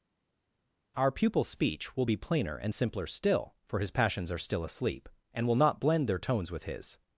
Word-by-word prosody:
Our 135 +1 +3
pupil's 225 +6 +1
speech 75 - -1
will 130 - +1
be 115 -3 +1
plainer 165 +4 -2
and 105 +1 -2
simpler 105 -7 +1
still, 75 - 0
for 105 - -3
his 100 -2 -2
passions 100 -7 +1
are 85 - -3
still 85 0 -1
asleep, 80 - -1 0.2
and 115 +1 -2
will 120 - +3
not 150 +4 +4
blend 155 -1 +3
their 95 -3 0
tones 110 -10 -2
with - - -8
his. - - -3
115 Hz, 190 wpm, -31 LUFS, 95-135 Hz, 0.2 s, not